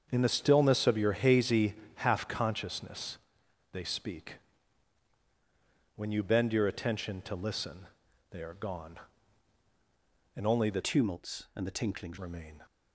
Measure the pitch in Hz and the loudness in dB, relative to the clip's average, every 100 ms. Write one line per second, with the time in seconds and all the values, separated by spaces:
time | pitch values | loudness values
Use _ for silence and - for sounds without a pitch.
0 | _ 123 123 - - 143 139 127 - 107 | _ 2 2 2 6 6 6 4 4 2
1 | 104 98 135 127 113 117 107 - - - | 0 2 6 6 6 2 2 -2 -20 -2
2 | 127 107 - - 113 110 92 - 87 - | 0 0 -2 -4 -2 -2 -8 -10 -12 -12
3 | - - _ _ _ _ _ 92 87 - | -12 -14 _ _ _ _ _ -8 -6 -6
4 | 110 80 - - _ _ _ _ _ _ | -6 -10 -14 -20 _ _ _ _ _ _
5 | _ _ _ _ _ _ _ _ _ - | _ _ _ _ _ _ _ _ _ -8
6 | 107 104 95 113 120 110 101 - 120 110 | -2 -2 4 4 4 2 2 0 -4 -4
7 | - 95 - 92 104 - - 82 92 _ | -6 -8 -8 -6 -4 -6 -8 -12 -20 _
8 | _ _ _ 90 82 92 101 90 80 82 | _ _ _ -12 -12 -8 -8 -8 -10 -18
9 | - _ _ _ _ _ _ _ _ _ | -20 _ _ _ _ _ _ _ _ _
10 | _ _ _ - 104 117 107 95 - 151 | _ _ _ -2 2 2 2 0 0 0
11 | 110 87 - - - - 95 - 110 95 | 0 -2 -10 -14 -12 -8 -6 -4 -4 -6
12 | 85 87 90 85 78 76 - _ _ | -10 -10 -10 -10 -14 -18 -20 _ _